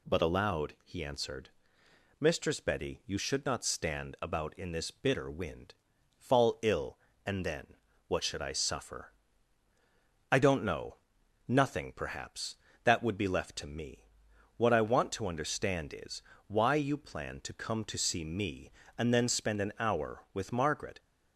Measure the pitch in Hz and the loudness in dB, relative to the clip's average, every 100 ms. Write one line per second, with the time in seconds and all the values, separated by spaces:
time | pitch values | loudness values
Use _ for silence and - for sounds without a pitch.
0 | - 92 82 92 104 82 73 - - 90 | 2 2 4 4 2 0 -4 -8 -10 -8
1 | 73 73 - 67 - _ _ _ _ _ | -6 -6 -8 -10 -14 _ _ _ _ _
2 | _ _ 147 165 160 139 - 71 73 67 | _ _ 2 2 -2 -2 -2 -2 -4 -8
3 | - 98 - 139 143 120 - - 82 71 | -4 -2 0 -2 0 -2 -2 -2 -2 -4
4 | 69 - 82 82 78 - 90 82 - - | -8 -8 -4 -2 -4 -6 -6 -4 -6 -4
5 | 135 127 67 78 85 62 - - _ _ | -2 -2 -4 -8 -8 -10 -18 -20 _ _
6 | _ _ - 123 117 - 110 85 64 - | _ _ 4 6 6 4 2 2 -2 -10
7 | _ _ - 98 87 71 - - _ _ | _ _ -4 -2 -2 -4 -10 -20 _ _
8 | _ 85 - 80 69 67 - 71 - 65 | _ -2 0 -4 -4 -2 -2 -2 -8 -14
9 | - _ _ _ _ _ _ _ _ _ | -14 _ _ _ _ _ _ _ _ _
10 | _ _ _ 135 139 135 104 76 57 - | _ _ _ 4 6 4 0 -2 -4 -12
11 | _ _ _ _ - 123 135 - 65 - | _ _ _ _ 2 4 4 0 -8 -8
12 | 73 73 62 - - - _ _ - 117 | -6 -6 -10 -10 -10 -10 _ _ 4 4
13 | 113 98 98 90 - - 73 76 73 67 | 2 0 2 0 -2 -10 -8 -8 -10 -12
14 | _ _ _ - _ - 117 117 107 127 | _ _ _ -20 _ 2 6 6 6 4
15 | 185 - 101 80 76 - 101 87 71 52 | 2 -4 -4 -4 -4 -2 -2 -2 -4 -10
16 | - - - - _ 101 117 151 139 143 | -12 -14 -16 -20 _ 2 2 2 0 -4
17 | - 82 67 69 - - - 113 107 - | -6 -8 -8 -8 -12 -10 -4 -4 -4 -4
18 | - 92 78 87 98 65 69 - - - | -2 -2 -4 -2 -2 -4 -16 -20 -18 -2
19 | 120 120 120 - 117 104 101 - 113 87 | 4 4 4 0 0 0 -2 0 0 0
20 | 67 60 - 98 92 120 143 143 - - | -2 -8 -8 -6 -4 0 2 0 -6 -14
21 | _ _ _ | _ _ _